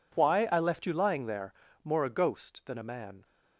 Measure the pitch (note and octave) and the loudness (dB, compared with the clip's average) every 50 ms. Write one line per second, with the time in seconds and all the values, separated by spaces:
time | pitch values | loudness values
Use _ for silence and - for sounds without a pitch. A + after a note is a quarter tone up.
0 | _ _ - F3 D#3 D3 E3+ G3+ A3+ - F3 E3+ E3 F3 D#3+ - - F#3 D#3+ D#3+ | _ _ 2 4 4 6 6 4 2 2 2 2 2 2 -2 -2 -4 -4 0 2
1 | G3 G#3 F3+ C#3+ B2 A2+ G#2+ G2+ G2 F#2+ _ - - - - _ _ D3+ D#3 D#3+ | 2 2 0 0 -2 -4 -4 -4 -6 -8 _ -20 -20 -20 -20 _ _ 0 0 0
2 | C#3+ B2+ A2 F3 F3+ D3+ G2+ - - - - - _ - B2 A2+ A2 A2+ B2 B2 | 0 0 0 2 2 2 0 -2 -10 -14 -14 -14 _ -10 -8 -8 -8 -8 -8 -8
3 | A2 G2 F#2+ F#2+ G2 _ _ _ _ _ _ | -8 -10 -12 -16 -20 _ _ _ _ _ _